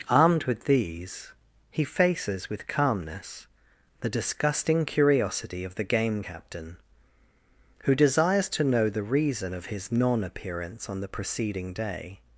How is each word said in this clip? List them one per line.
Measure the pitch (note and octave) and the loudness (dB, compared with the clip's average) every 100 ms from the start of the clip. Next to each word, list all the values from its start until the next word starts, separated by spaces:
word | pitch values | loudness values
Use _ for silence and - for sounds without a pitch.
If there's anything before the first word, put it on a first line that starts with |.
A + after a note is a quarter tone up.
| - | 4
Armed | B2+ E3 E3 | 6 6 4
with | - A2+ | 0 -2
these, | - C3+ F2+ E2+ F2+ - - - _ _ _ | 2 2 2 -6 -10 -12 -16 -20 _ _ _
he | - | -4
faces | D3 - F3+ E3+ - F#2+ - | -4 2 2 2 -4 -4 -6
with | G#2+ - | -8 -6
calmness | - C#3+ G#2 D#2 G2 - - - _ _ _ _ _ | 0 2 0 -4 -10 -12 -16 -20 _ _ _ _ _
the | A#2 | -4
disgusting | A2+ - - D3+ C#3+ - D#3+ | -2 -4 0 0 0 2 2
curiosity | D3+ - C#3+ C#3 G2 - F#2 F2+ | 2 4 6 6 2 -4 -6 -6
of | F#2 | -6
the | - | -6
Game | G2 A2+ A2+ G#2+ | 0 2 2 0
Captain, | G2 E2+ _ F2 D#2+ E2+ _ _ _ _ _ _ _ _ _ _ | -4 -12 _ -10 -10 -14 _ _ _ _ _ _ _ _ _ _
who | - | 0
desires | C3+ D3 C#3+ E3+ G3 F#3+ | 4 4 4 4 2 0
to | - | 0
know | C3+ B2 A2 | 2 4 2
the | G#2 | 0
reason | G#2 C#3 D3+ A2+ F#2 | 0 0 2 -2 -4
of | F2+ - | -6 -6
his | G#2 - | -8 -2
non | A#2 B2 A#2+ | 2 2 2
appearance | F#2 - F#2+ F2 F2 A2 - | -2 -6 -6 -6 -6 -8 -8
on | G2 | -6
the | G2 | -6
preceding | - G2 - A2 F#2+ F#2 | -6 -6 -4 -4 -4 -6
day. | F#2 G#2+ E2+ E2 F#2+ _ | -6 -4 -6 -10 -16 _